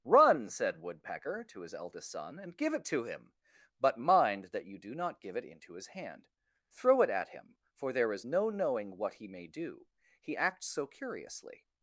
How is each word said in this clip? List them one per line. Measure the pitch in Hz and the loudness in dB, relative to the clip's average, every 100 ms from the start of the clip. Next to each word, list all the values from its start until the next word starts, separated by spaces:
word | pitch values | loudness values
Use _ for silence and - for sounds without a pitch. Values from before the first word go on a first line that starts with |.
"Run," | 120 240 302 165 101 | 8 8 10 6 0
said | - 107 82 | -2 -2 -2
Woodpecker | 87 80 - 80 139 208 | -10 -10 -10 -8 -6 -8
to | 220 104 | -10 -12
his | 85 | -10
eldest | 82 87 85 - | -8 -10 -10 -10
son, | 87 78 170 | -10 -10 -12
"and | 185 175 | -14 -4
give | 302 | -2
it | 302 | -2
to | - 147 | -2 -4
him; | 117 73 60 _ _ _ _ _ | -2 -10 -12 _ _ _ _ _
but | 135 117 | 0 2
mind | 143 190 123 98 | 4 6 6 2
that | 92 107 | -4 -6
you | 90 98 | -6 -12
do | 98 | -10
not | 147 175 - | -6 -6 -8
give | 98 | -8
it | 95 | -8
into | 78 80 - | -8 -20 -16
his | 87 - | -14 -14
hand; | 185 123 76 _ _ _ _ _ | -14 -14 -14 _ _ _ _ _
throw | - 254 262 | 0 4 6
it | 175 | 4
at | 95 82 | 2 -4
him, | - 85 _ _ | -10 -18 _ _
for | _ 135 | _ -2
there | 127 113 | 2 2
is | 98 | 0
no | 117 170 220 | 0 0 0
knowing | 202 165 120 101 92 | 0 0 0 -4 -4
what | 101 | -4
he | - 107 | -4 -14
may | 90 85 | -12 -12
do, | 151 160 78 - _ _ _ | -10 -10 -10 -20 _ _ _
he | - 131 | -8 -2
acts | 175 185 - | -2 -2 -6
so | - 139 | -6 -6
curiously." | - 262 110 - - - - _ _ | -8 -10 -10 -12 -14 -14 -20 _ _